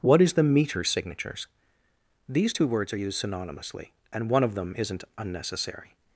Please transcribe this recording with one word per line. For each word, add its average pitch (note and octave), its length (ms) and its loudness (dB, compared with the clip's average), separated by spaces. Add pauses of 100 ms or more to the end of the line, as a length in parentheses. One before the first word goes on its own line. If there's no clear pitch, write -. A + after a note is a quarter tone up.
"What C#3 200 8
is F3 120 6
the D#3+ 100 4
meter C#3+ 400 2
signatures?" - 640 -6 (800)
These F3+ 260 0
two D#3+ 160 2
words A2 260 0
are G#2+ 40 -4
used G2 280 -4
synonymously, F#2 680 -8 (220)
and A2+ 160 -4
one C3 140 6
of A2 120 0
them F#2 220 -4
isn't G2 260 -6 (140)
unnecessary. - 800 -8 (200)